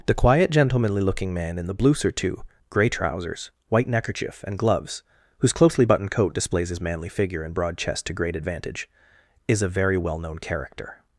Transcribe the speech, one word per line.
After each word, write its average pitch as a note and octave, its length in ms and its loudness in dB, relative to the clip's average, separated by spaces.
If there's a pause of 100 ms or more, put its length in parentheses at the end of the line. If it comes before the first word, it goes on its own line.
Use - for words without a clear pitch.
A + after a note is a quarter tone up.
The A#2 80 4
quiet D3+ 340 4
gentlemanly B2 540 2
looking F#2+ 280 0
man E2+ 280 -4
in E2+ 80 -4
the G2 80 -6
blue B2 180 4
surtout, - 500 -2 (280)
grey G#2+ 180 2
trousers, F2 600 -6 (180)
white A#2 180 2
neckerchief, - 580 -4
and G2 120 -6
gloves, G2 460 0 (360)
whose - 140 4
closely D#3+ 320 6
buttoned G2+ 260 4
coat F2+ 240 2
displays F2 360 -2
his F2 100 -6
manly E2+ 300 -6
figure F2+ 340 -4
and E2 100 -10
broad E2+ 240 -2
chest - 280 -6
to - 80 -6
great E2+ 240 -2
advantage, - 500 -8 (580)
is G#2+ 160 2
a G2 60 2
very F#2+ 300 2
well E2+ 200 -2
known D#2+ 200 -8
character. - 640 -8 (180)